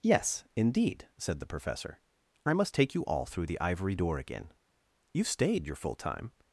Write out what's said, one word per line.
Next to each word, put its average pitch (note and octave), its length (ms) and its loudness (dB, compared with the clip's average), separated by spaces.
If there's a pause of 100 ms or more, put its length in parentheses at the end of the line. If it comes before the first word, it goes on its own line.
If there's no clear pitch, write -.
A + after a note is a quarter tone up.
"Yes, - 420 4 (100)
indeed," A#2+ 520 2 (120)
said D#2 200 -2
the C#2 60 -8
Professor. - 540 -6 (460)
"I D3+ 80 4
must F#3+ 200 2
take C#3 220 4
you F3 100 -2
all C#2+ 220 0
through F2 180 -4
the D#2+ 160 -4
Ivory F2+ 340 0
Door E2+ 260 0
again. - 340 -10 (600)
You've G3+ 140 0
stayed C3+ 400 0
your D2 80 -4
full - 200 -4
time." C#2+ 360 -6 (220)